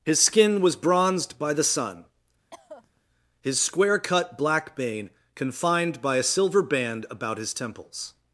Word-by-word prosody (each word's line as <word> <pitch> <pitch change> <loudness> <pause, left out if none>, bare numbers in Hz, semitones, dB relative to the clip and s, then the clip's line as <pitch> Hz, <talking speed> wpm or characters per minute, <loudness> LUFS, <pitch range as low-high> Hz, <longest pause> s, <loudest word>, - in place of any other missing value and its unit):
His 155 -1 +2
skin 210 +4 +6
was 180 -3 +3
bronzed 180 +1 +1
by 150 0 -2
the 155 +1 0
sun, 95 - -1 1.4
his 135 -1 -1
square 200 +7 +3
cut 180 -4 -2
black 155 +2 -1
bane 110 -7 -6 0.2
confined 170 +6 -2
by 135 -2 0
a 130 - +1
silver 195 +1 +3
band 120 -9 -3
about 110 -2 -7
his 110 -2 -5
temples. 60 - -10
155 Hz, 145 wpm, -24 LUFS, 130-180 Hz, 1.4 s, skin